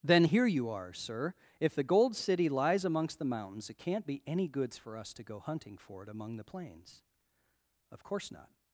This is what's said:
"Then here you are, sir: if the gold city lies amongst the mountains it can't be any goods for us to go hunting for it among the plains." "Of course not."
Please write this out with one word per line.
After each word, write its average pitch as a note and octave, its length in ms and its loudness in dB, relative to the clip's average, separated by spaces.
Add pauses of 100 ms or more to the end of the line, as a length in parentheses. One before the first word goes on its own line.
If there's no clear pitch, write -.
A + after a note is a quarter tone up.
"Then E3+ 220 8
here G#3+ 220 6
you C3 240 2
are, F#2 240 -6
sir: B2+ 400 -6 (260)
if D#3 160 2
the C#3+ 80 2
gold G3+ 320 6
city F3 320 2
lies D#3 380 2
amongst D#3+ 320 0
the D#3 80 -4
mountains G#2+ 440 -4
it A2 80 -14
can't G3+ 280 -4
be C#3 200 -6
any E3+ 220 0
goods C3 300 -4
for A2 180 -14
us A2 180 -12
to A#2 100 -14
go G#2 160 -10
hunting B2+ 380 -8
for F#2+ 260 -14
it G#2 60 -14
among G#2+ 260 -8
the G#2+ 80 -12
plains." G#2+ 600 -14 (880)
"Of - 120 -20
course - 280 -6
not." - 200 -18 (220)